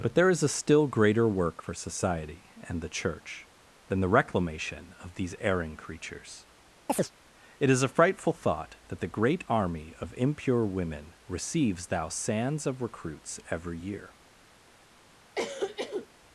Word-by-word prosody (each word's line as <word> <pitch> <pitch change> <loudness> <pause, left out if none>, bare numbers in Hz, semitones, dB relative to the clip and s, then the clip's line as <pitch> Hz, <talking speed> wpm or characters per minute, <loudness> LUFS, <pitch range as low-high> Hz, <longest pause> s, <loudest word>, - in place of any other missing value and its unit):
But 120 0 -1
there 175 +3 +8
is 170 -3 +2
a 145 - +4
still 150 +2 +5
greater 115 -1 +5
work 85 -5 0
for - - -8
society 80 -4 -4
and 85 -2 -6
the 80 - -7
church - - -5 0.4
than 95 - 0
the 95 -1 +2
reclamation 85 -4 +1
of 90 -1 -15
these 95 -3 -5
erring 85 -5 0
creatures. - - -12 1.1
It 140 - +3
is 130 -1 +6
a 135 - +5
frightful 165 +4 +4
thought - - -2
that - - -10
the - - -3
great - - +1
army 85 -8 -1
of - - -8
impure 125 -3 +2
women 85 -5 -5
receives 100 - -1
thou - - -2
sands 130 +8 -1
of 130 -3 -2
recruits 85 - -8
every 85 0 -5
year. 95 +4 -10
100 Hz, 140 wpm, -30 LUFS, 85-130 Hz, 1.1 s, there